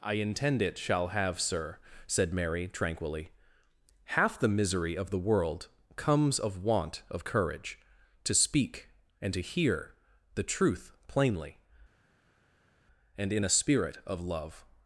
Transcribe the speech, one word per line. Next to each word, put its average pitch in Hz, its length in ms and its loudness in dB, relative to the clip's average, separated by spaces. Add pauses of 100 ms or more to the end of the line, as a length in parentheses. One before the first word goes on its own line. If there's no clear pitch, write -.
'I 107 120 -2
intend 107 480 2
it 92 160 0
shall 90 320 0
have, 95 300 0
sir,' 80 400 -2 (280)
said 87 260 2
Mary, 87 340 0
tranquilly; 80 640 -4 (720)
'half 202 340 0
the 123 80 4
misery 92 480 2
of 92 160 -6
the 95 80 0
world 87 480 0 (280)
comes 147 440 2
of 95 240 -4
want 95 480 0
of 87 120 -6
courage - 540 -2 (460)
to 104 100 -2
speak - 560 2 (320)
and 101 140 -2
to 90 60 -2
hear 117 520 0 (400)
the 98 100 -2
truth - 480 0 (160)
plainly, 98 520 0 (1600)
and 98 160 -2
in 104 100 2
a 95 80 0
spirit - 560 2
of 87 160 -6
love. 80 420 -6 (220)